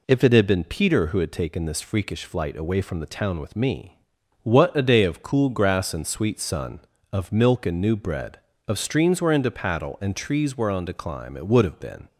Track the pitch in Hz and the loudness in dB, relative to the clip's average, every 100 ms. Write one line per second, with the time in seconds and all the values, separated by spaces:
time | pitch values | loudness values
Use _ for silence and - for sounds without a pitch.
0 | - 131 127 117 101 92 80 - 202 143 | 2 4 6 6 6 0 0 -2 2 2
1 | 80 98 80 - 82 90 80 73 - 110 | 0 -2 -2 -4 -4 -4 -6 -6 -4 -4
2 | - 82 - 90 76 - 80 95 - 87 | -4 -10 -8 -6 -6 -6 -2 -2 -2 -8
3 | 78 - 104 85 69 101 131 73 - _ | -8 -6 -4 -4 -6 -4 -2 -4 -10 _
4 | _ _ _ _ 117 123 135 147 131 117 | _ _ _ _ 4 6 6 2 4 4
5 | 92 78 - 139 139 110 98 95 92 85 | 4 -2 -2 0 0 2 2 2 -2 -6
6 | 73 - 107 - - 87 64 58 _ _ | -6 -4 -4 -4 -6 -4 -6 -12 _ _
7 | _ 98 90 107 120 123 95 85 101 110 | _ -6 -2 4 4 4 -2 0 0 0
8 | 98 71 57 - _ _ - 101 - 151 | -2 -6 -8 -14 _ _ -6 -6 -2 0
9 | 170 175 165 151 127 - 98 82 73 - | 2 2 2 2 0 -4 -4 -4 -6 -6
10 | 98 95 - 147 147 123 107 95 87 87 | -4 -4 -4 -2 -2 -2 -2 -2 -6 -8
11 | - 67 62 67 90 120 95 - 58 50 | -10 -10 -10 -10 2 4 4 -2 -14 -14
12 | - | -20